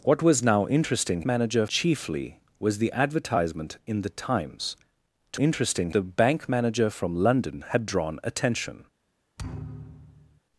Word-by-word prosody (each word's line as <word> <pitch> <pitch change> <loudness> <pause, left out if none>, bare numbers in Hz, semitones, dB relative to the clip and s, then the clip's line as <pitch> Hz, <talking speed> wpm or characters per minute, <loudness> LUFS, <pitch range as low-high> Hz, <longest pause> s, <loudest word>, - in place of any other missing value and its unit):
What 155 - +3
was 160 -7 +6
now 105 -5 +4
interesting 125 - +1
manager 120 -2 +1
chiefly 110 - -1 0.2
was 105 0 0
the 115 0 +1
advertisement 85 - -1
in 105 -2 -3
the 100 - -4
Times - - -4 0.6
to - - -7
interesting 125 - +1
the 105 - +3
bank 95 - +2
manager 120 -3 +1
from 90 -4 -5
London 95 - +1
had 120 -3 +1
drawn 85 -6 -3
attention. - - -3
115 Hz, 125 wpm, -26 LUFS, 95-125 Hz, 0.6 s, was